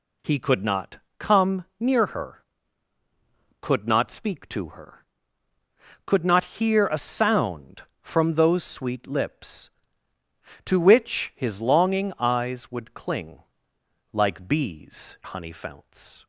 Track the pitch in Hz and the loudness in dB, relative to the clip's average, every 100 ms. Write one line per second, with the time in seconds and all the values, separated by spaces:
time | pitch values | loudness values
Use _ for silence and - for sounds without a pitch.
0 | _ _ - 147 - 113 107 98 - - | _ _ -4 -4 0 0 2 -2 -6 -20
1 | _ _ - 208 190 190 - _ 240 254 | _ _ 2 4 4 -2 -8 _ 0 2
2 | 208 - 143 - _ _ _ _ _ _ | 0 -2 -10 -14 _ _ _ _ _ _
3 | _ _ _ _ _ _ - 131 104 113 | _ _ _ _ _ _ -2 -2 2 2
4 | 120 - 220 175 - 110 82 - 78 - | 2 -4 -6 -6 -8 -8 -8 -12 -20 -20
5 | _ _ _ _ _ _ _ _ - - | _ _ _ _ _ _ _ _ -20 -20
6 | - 196 175 180 - - 220 220 202 151 | 0 2 4 4 2 -2 2 2 2 -2
7 | - - 214 214 110 78 67 - - _ | -6 0 2 2 0 -4 -14 -20 -20 _
8 | - 160 160 156 160 175 - - 127 127 | -2 0 2 4 2 2 -4 -6 -6 -6
9 | - 139 101 _ - - - _ _ _ | -6 -4 -4 _ -14 -14 -16 _ _ _
10 | _ _ _ _ _ - - 185 170 247 | _ _ _ _ _ -18 -2 4 6 6
11 | - - - _ 123 101 113 151 185 190 | 4 -8 -8 _ -6 -2 4 4 4 0
12 | 202 - 120 123 123 127 - 123 110 - | -4 -2 0 0 -2 -8 -8 -10 -10 -12
13 | - 135 80 80 _ _ _ _ _ _ | -6 -6 -6 -16 _ _ _ _ _ _
14 | _ 104 104 90 92 156 123 78 - - | _ 0 0 0 -4 -2 -2 -8 -16 -14
15 | - - - 92 82 82 78 71 _ - | -14 -16 -12 -10 -10 -12 -14 -14 _ -20
16 | - - | -18 -18